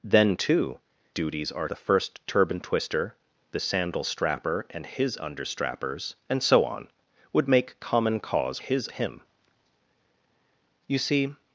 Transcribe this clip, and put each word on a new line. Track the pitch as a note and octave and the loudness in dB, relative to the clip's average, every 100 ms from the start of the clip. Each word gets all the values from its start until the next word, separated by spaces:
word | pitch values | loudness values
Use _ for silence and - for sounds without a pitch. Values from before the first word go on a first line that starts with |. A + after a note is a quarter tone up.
Then, | G#2 G#2+ G#2+ | 6 6 6
too, | F2+ - E3 C#2+ B1 _ _ _ | 4 2 2 0 -6 _ _ _
duties | - D#2+ D2+ D2 | -4 -4 -4 -6
are | - D#2 | -6 -6
the | |
First | - - F#2+ - - - | -6 2 2 2 -12 -2
Turban | G#2 F2+ F2+ | 2 2 0
Twister, | - E2+ - D#2 G2 _ _ _ _ | -2 -2 0 -4 -4 _ _ _ _
the | E2 | -8
Sandal | - F#2+ F2 E2 | -2 -2 -2 -4
Strapper | D#2+ - E2 C#2+ D#2+ F2 - | -6 -2 -2 -2 -2 -4 -6
and | E2 | -12
his | D2+ - C3 - | -10 -4 -2 -2
understrappers, | D#2 C#2 C2+ - C2+ B1+ C2 C#2+ - - _ | -8 -8 -10 -6 -6 -4 -8 -6 -10 -14 _
and | C3 | -2
so | - B2 | 4 4
on | C2 - - _ _ _ _ | 4 -6 -12 _ _ _ _
would | D#3 C3 | 0 6
make | C3 B2+ - | 4 4 -14
common | - A#2 A2+ A2 | 0 2 2 0
cause | - D#2+ B1+ C2 | 0 -2 0 -6
his | - C3+ - | -4 -4 -4
him. | - G#2 A#1 _ _ _ _ _ _ _ _ _ _ _ _ _ _ _ _ - | -6 -6 -6 _ _ _ _ _ _ _ _ _ _ _ _ _ _ _ _ -2
You | C#3 | -2
see | - C#3+ C3+ C#3+ _ | 2 0 0 -6 _